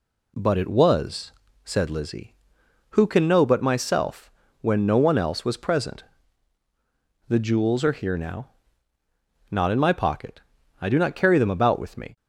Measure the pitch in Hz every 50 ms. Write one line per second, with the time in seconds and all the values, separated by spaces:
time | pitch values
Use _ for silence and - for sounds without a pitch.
0 | _ _ _ _ _ _ _ - 98 104 98 92 90 - 95 113 160 175 117 80
1 | 69 - - - - - _ _ _ _ _ _ _ - - 107 87 78 78 78
2 | 76 76 - - - - _ _ _ _ _ _ _ _ _ _ _ _ - -
3 | 214 202 - 180 160 160 180 180 151 123 127 107 127 131 127 123 - - 175 156
4 | - - - - - _ _ _ _ _ _ _ - 110 107 104 101 101 104 120
5 | 143 165 160 113 87 78 87 - - 123 113 - - - 170 151 - - - -
6 | - _ _ _ _ _ _ _ _ _ _ _ _ _ _ _ _ _ _ _
7 | _ _ _ _ _ - 117 117 110 110 113 110 110 113 120 123 143 151 139 -
8 | - 95 92 87 82 82 90 95 127 _ _ _ _ _ _ _ _ _ _ _
9 | _ _ _ _ _ _ _ _ _ _ 104 101 87 90 107 127 151 165 180 -
10 | - 80 76 - - - _ - _ _ _ _ _ _ _ _ - 98 120 156
11 | 175 - - - - 185 180 151 117 101 95 87 117 120 - - - - - -
12 | - - - _ _